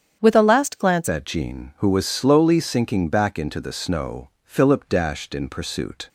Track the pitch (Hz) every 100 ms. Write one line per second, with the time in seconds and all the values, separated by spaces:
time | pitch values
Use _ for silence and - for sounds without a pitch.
0 | _ _ 220 220 214 240 285 - 196 175
1 | - 78 - 85 64 65 65 _ 101 95
2 | - - 131 147 165 170 - 127 117 101
3 | 85 104 104 - 76 82 67 - - 82
4 | 65 62 67 _ _ - 139 135 _ 92
5 | 80 71 - 71 69 - 87 - 52 -
6 | -